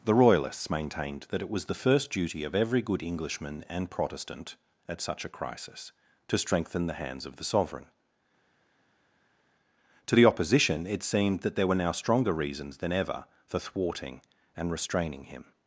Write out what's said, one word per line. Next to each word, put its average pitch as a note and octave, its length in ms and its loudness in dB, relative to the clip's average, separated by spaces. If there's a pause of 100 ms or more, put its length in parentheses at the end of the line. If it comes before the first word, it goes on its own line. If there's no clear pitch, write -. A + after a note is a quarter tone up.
The A2 120 4
Royalists G2+ 520 6
maintained D2 600 -4
that F#2+ 140 -4
it F#2+ 60 -8
was G2+ 160 -4
the - 180 -6
first C#3 280 4
duty E2 320 -2
of D2+ 120 -6
every A2+ 260 2
good G2 220 -2
Englishman D#2 680 -6
and F2 220 -4
Protestant, - 640 -6 (320)
at F2 120 -8
such - 240 -6
a E2+ 60 -10
crisis, - 640 -12 (360)
to G#2+ 120 0
strengthen F2 480 0
the D#2 120 -8
hands C2+ 280 -10
of C2+ 80 -14
the - 80 -14
sovereign. D#2+ 420 0 (2250)
To A#2 80 4
the A#2 100 10
opposition F2 600 4
it G2 200 -4
seemed G2+ 380 2
that G#2 120 -2
there G2 140 2
were F#2 120 4
now F2 120 2
stronger A#2 400 2
reasons C#2+ 460 -4
than E2+ 120 -4
ever D#2 360 -2 (200)
for F2+ 140 -4
thwarting D#2 600 -6 (360)
and E2+ 160 -4
restraining D#2+ 520 -2
him. - 280 -18 (140)